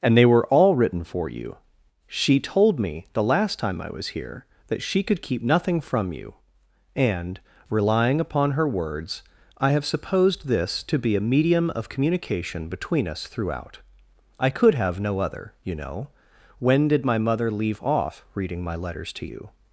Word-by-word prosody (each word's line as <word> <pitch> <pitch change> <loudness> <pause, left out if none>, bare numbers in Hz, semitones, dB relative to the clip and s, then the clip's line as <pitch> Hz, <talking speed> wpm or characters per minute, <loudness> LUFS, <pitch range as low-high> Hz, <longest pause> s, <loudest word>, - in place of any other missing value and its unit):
"And 115 -2 +5
they 120 - +10
were 120 -1 +7
all 185 +7 +7
written 90 -7 +1
for - - -5
you! - - -10 0.5
She 140 -1 +3
told 205 - +3
me, 85 -4 -4
the 110 - +1
last 200 - +1
time - - -3
I - - -9
was - - -6
here, - - -10 0.2
that - - -4
she 195 0 0
could 200 -3 0
keep 125 -3 -5
nothing 170 +6 +2
from 105 - -2
you: 80 - -12 0.6
and, 95 -8 -1 0.3
relying 115 +7 +2
upon 145 -3 0
her 160 +3 +1
words, 80 - -5 0.3
I 135 - +2
have 145 0 +1
supposed 180 +2 +1
this 100 -7 0
to 155 - -1
be 115 -5 0
a - - 0
medium 165 +9 +3
of 115 -7 -7
communication 135 - -3
between 95 +1 -2
us - - -7
throughout. - - -7 0.6
I 130 - +2
could 225 - +5
have 90 0 -2
no 100 -2 -2
other, 95 - -6
you 90 - -6
know. 70 -3 -9 0.5
When 135 +4 +4
did 145 -3 +2
my 120 -2 +3
mother 115 +1 0
leave 110 0 -3
off - - -2
reading 90 -3 -5
my 85 -1 -6
letters 85 -2 -8
to - - -8
you?" - - -12
120 Hz, 180 wpm, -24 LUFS, 95-150 Hz, 0.6 s, they